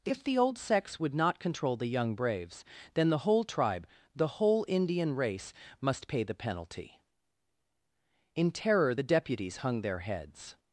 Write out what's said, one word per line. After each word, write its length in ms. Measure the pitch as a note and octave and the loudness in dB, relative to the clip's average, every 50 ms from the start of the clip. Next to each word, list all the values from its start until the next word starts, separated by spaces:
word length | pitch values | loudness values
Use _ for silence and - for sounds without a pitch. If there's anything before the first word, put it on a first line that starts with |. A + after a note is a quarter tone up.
| _ | _
If 200 | - C4+ C4 - | -4 -4 -2 -2
the 140 | C#4+ C4 | 0 2
old 200 | B3+ B3 C4 B3 | 4 4 2 2
sex 420 | - - - A3+ G3 - - - - | -6 0 2 2 2 2 -2 -6 -4
would 140 | D#3+ D3 C3 | -4 -2 2
not 260 | D#3 D#3+ F3 - - | 2 2 2 0 0
control 380 | - F3+ D#3 - - C3 B2 | -4 -4 -2 0 0 0 0
the 80 | A2 B2 | 0 -2
young 300 | A#2+ B2 B2+ A#2 A2+ G#2+ | -2 0 0 0 0 0
braves, 500 | G2+ B2 A#2+ G#2+ F#2 F2 F2 - - - - - - - - _ | 0 0 -2 0 -2 -6 -10 -14 -20 -20 -20 -20 -20 -20 -4 _
then 140 | D#3+ D#3+ E3 | 2 4 4
the 100 | D#3 C#3+ | 4 2
whole 240 | - G#3 G#3+ A3+ A3+ | 4 4 4 4 2
tribe, 420 | - - D#3 C3 A2 F#2+ F2 E2 _ - - _ _ _ | 0 0 0 2 2 0 -2 -8 _ -20 -20 _ _ _
the 120 | C#3 D#3+ | -2 -2
whole 380 | D3 - - A3 G#3 A3 A3+ G#3+ | -2 0 2 2 4 4 2 0
Indian 480 | - F#3 F#3 F#3 E3 F3 F3 E3+ D#3 C3+ | 0 0 0 2 0 0 0 0 0 0
race, 380 | C3 C3+ A2 F#2+ F#2+ - - - - - - - _ | 0 -2 -2 -2 -4 -10 -14 -18 -20 -20 -20 -12 _
must 280 | C3 C3+ B2+ - - | -2 -2 -2 -2 -6
pay 160 | - - B2 A2 | -4 -2 -2 -2
the 100 | G2 G#2+ | -2 -4
penalty. 680 | - - A#2 F#2+ F2 E2+ - - F#2+ E2 - - _ _ _ _ _ _ _ _ _ _ _ _ _ _ _ _ _ _ _ _ _ _ _ _ _ _ _ _ | -6 -4 -6 -4 -6 -8 -10 -12 -12 -12 -14 -18 _ _ _ _ _ _ _ _ _ _ _ _ _ _ _ _ _ _ _ _ _ _ _ _ _ _ _ _
In 160 | D#3+ E3+ F3 | 0 0 0
terror 440 | E3+ - - A3 G#3+ G3 D#3+ B2+ | 0 0 0 2 4 4 4 4
the 100 | B2 B2+ | 2 0
deputies 540 | C3+ A#2+ E3 D#3+ - - B2+ G#2+ G2 F2+ - - | 2 2 2 2 2 0 -4 -4 -4 -8 -6 -4
hung 220 | - C3 B2 A2+ | -2 -2 -2 -2
their 200 | G2+ G#2 F#2 F2+ | -2 -2 -4 -4
heads. 540 | F2 A2 G2+ E2+ D2+ D2+ - - - - - _ _ _ | -4 -4 -6 -6 -6 -12 -18 -20 -20 -20 -20 _ _ _